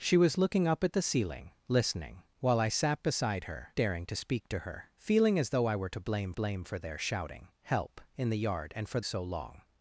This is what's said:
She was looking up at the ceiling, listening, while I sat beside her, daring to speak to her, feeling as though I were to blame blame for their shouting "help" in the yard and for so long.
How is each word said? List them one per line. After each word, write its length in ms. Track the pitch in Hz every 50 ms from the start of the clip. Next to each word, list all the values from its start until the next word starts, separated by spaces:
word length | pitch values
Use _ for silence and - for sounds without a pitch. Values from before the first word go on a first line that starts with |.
| -
She 140 | - 185
was 180 | 175 175 160 -
looking 320 | 185 185 190 - 196 180
up 160 | 165 165 - -
at 100 | 175 -
the 80 | 196 175
ceiling, 480 | - - 135 104 85 69 62 65 - _ _ _
listening, 560 | - 123 123 120 - - 85 78 58 - 92 - _ _ _
while 200 | - 127 123 113
I 100 | 113 110
sat 340 | - - - 147 147 - -
beside 400 | 160 143 - 135 110 101 92 -
her, 320 | - 80 64 60 - _
daring 280 | - 120 101 90 85 87
to 100 | - 101
speak 340 | - - - 127 113 _ _
to 120 | 107 92
her, 280 | - - - - - _ _
feeling 420 | _ - - 214 220 220 220 202 175
as 120 | 131 -
though 160 | - 127 120
I 100 | 113 110
were 140 | 101 95 92
to 100 | - -
blame 320 | 92 - 107 104 101 92
blame 320 | 87 - 107 104 101 95
for 160 | 87 - - 90
their 200 | 80 82 78 78
shouting 500 | - - 113 95 82 71 69 - 85 - _ _
"help" 380 | _ - 139 107 73 - _ - - _ _
in 140 | - 131 117
the 80 | 113 107
yard 340 | 110 107 95 82 76 78 -
and 120 | 110 107 -
for 120 | - 120
so 220 | 104 - - 95
long. 400 | 90 90 90 80 65 57 - - _ _ _ _